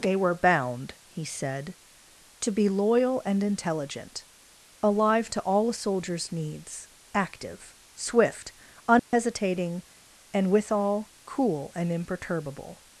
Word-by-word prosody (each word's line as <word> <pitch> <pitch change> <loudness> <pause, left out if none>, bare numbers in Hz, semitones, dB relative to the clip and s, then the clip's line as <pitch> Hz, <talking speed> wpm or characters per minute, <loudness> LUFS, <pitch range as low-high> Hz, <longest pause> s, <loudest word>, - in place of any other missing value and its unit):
They 190 -4 +2
were 180 -2 +2
bound, 140 -9 +2
he 165 - -9
said, 140 +3 -6 0.7
to 235 - +1
be 205 -1 +3
loyal 235 +6 +3
and 200 +1 +1
intelligent, 165 -8 -4 0.6
alive 215 +2 +4
to - - -3
all 205 +5 +2
a - - -1
soldier's 185 -6 -3
needs, 160 -3 -8 0.3
active, - - -4 0.2
swift, - - +2 0.4
unhesitating, 210 -7 +2 0.5
and 195 -2 +2
withal 210 0 +2 0.2
cool 205 - -1
and 170 0 -2
imperturbable. 170 -4 -6
195 Hz, 110 wpm, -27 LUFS, 170-215 Hz, 0.7 s, alive